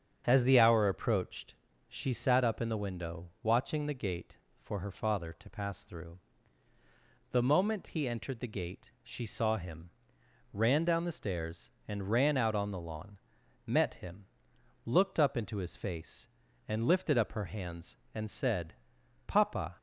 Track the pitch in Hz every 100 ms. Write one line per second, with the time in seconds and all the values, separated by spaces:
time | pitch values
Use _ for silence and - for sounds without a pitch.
0 | _ _ - 131 123 127 117 113 104 92
1 | - 104 - - - - _ _ _ -
2 | 135 120 135 127 123 - 113 110 101 90
3 | 85 85 87 _ 107 117 - 151 147 131
4 | 101 87 - - _ _ - 101 98 -
5 | 110 104 82 - - - 101 95 - 85
6 | 85 87 _ _ _ _ _ _ _ _
7 | _ _ _ 123 123 156 202 214 - 160
8 | 135 117 - 120 120 107 87 95 - _
9 | - - 113 - 113 110 87 80 85 _
10 | _ _ _ _ _ 98 113 147 165 165
11 | 175 - 107 87 82 85 - _ - 104
12 | 98 117 143 139 113 104 104 95 85 78
13 | 80 98 _ _ _ _ - 135 151 -
14 | 90 95 - _ _ _ _ _ - 139
15 | 196 - 139 - 110 104 90 - 107 85
16 | - - - _ _ _ - 110 117 180
17 | - 123 107 110 90 104 90 85 - -
18 | _ 110 107 - 131 95 82 - _ _
19 | _ _ - 202 208 107 82 -